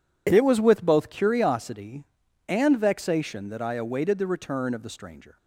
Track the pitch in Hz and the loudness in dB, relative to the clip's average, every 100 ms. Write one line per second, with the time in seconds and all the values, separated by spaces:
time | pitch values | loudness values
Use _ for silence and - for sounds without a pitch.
0 | _ _ - 233 269 226 226 208 170 151 | _ _ 4 6 6 4 4 4 4 2
1 | - - 202 240 190 120 - 104 104 139 | 2 -2 0 2 0 -2 -6 -14 -12 -16
2 | - _ _ _ - 202 294 254 208 190 | -18 _ _ _ -6 0 2 4 2 0
3 | - 160 151 104 101 110 117 120 113 127 | -2 -2 -4 -10 -10 -6 -6 -4 -4 -4
4 | 165 196 190 175 - 135 127 117 117 - | -2 -2 -4 -6 -6 -6 -4 -6 -10 -14
5 | 92 76 76 _ | -16 -18 -20 _